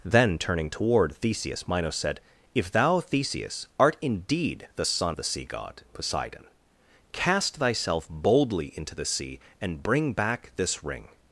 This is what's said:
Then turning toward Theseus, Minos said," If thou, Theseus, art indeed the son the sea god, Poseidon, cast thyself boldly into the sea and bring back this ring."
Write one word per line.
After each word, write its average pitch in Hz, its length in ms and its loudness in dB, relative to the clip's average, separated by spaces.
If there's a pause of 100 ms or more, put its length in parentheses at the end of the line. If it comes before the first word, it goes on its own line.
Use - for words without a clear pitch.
Then 101 340 6
turning 80 320 0
toward 104 520 2
Theseus, 104 460 -2
Minos 87 280 0
said," 73 240 -4 (340)
If 98 180 0
thou, 156 280 4
Theseus, - 680 -4 (120)
art 147 220 6
indeed 123 760 -2
the 82 100 -2
son 85 340 0
the - 80 -8
sea 65 200 -4
god, 55 380 -10 (100)
Poseidon, - 520 -6 (680)
cast 190 440 0
thyself 113 520 0
boldly 95 680 2
into 78 180 -10
the 73 100 -6
sea 65 360 -6 (200)
and 85 220 -4
bring 139 300 2
back 110 440 -4
this - 280 -2
ring." 64 240 -8 (240)